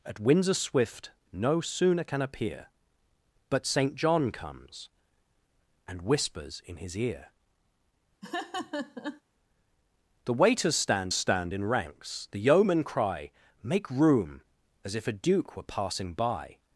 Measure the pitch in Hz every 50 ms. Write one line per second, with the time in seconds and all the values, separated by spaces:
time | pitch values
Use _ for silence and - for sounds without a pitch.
0 | _ - 101 - 104 120 151 185 185 190 185 - - - - 139 117 - - -
1 | - - _ _ _ _ - 87 107 135 160 170 156 - - - 180 185 180 175
2 | 151 - - 139 135 131 - - 117 101 71 64 - - _ _ _ _ _ _
3 | _ _ _ _ _ _ _ _ _ _ 139 131 - - - 147 135 135 - -
4 | - 160 165 165 143 110 - - - 76 69 64 64 - - - - - _ _
5 | _ _ _ _ _ _ _ _ _ _ _ _ _ _ _ _ _ - 90 85
6 | 87 101 143 143 - - _ 82 73 71 - - _ - 87 78 90 90 82 101
7 | 120 123 85 69 - - _ _ _ _ _ _ _ _ _ _ _ _ _ _
8 | _ _ _ _ - - - 349 - - - 370 359 - - 294 269 - _ 240
9 | 220 285 294 - _ _ _ _ _ _ _ _ _ _ _ _ _ _ _ _
10 | _ _ _ _ _ - 120 123 170 226 254 - - 170 143 - - - 110 98
11 | 92 92 - - - - 101 92 90 87 98 98 101 104 123 117 85 73 - _
12 | - - - - - _ - 104 104 131 151 185 220 196 175 160 143 - - 139
13 | 110 98 87 78 73 - _ _ _ _ _ _ - 110 165 202 208 - 127 127
14 | 156 160 143 117 90 73 69 67 _ _ _ _ _ _ _ _ _ 98 98 113
15 | - 123 110 98 - 160 190 185 - - - 95 - - - 113 101 92 - -
16 | 98 90 85 - 117 120 113 80 69 64 - _ _ _ _